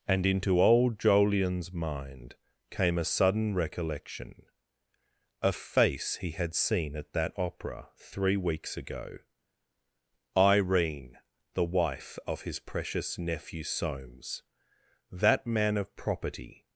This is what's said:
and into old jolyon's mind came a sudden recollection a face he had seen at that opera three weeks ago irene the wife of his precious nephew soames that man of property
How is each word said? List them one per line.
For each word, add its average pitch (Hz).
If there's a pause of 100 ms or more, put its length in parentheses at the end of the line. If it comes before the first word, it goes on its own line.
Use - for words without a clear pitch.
and 95
into 95
old 117
jolyon's 101
mind 69 (340)
came 87
a 82
sudden 104
recollection 80 (1000)
a 95
face -
he 85
had 80
seen 78
at 76
that 80
opera 71
three 98
weeks 87
ago 58 (1200)
irene 90 (380)
the 92
wife 85
of -
his 78
precious -
nephew 85
soames 67 (680)
that 107
man 107
of 101
property 71